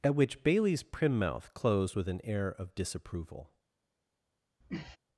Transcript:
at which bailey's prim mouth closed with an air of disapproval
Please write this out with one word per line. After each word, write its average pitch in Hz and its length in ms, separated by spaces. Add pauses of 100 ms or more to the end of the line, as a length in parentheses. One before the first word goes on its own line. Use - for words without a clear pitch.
at 143 120
which 143 280
bailey's 185 380
prim 139 380
mouth 71 340
closed 98 420
with 90 120
an 90 160
air 101 260
of 92 240
disapproval 82 800 (1600)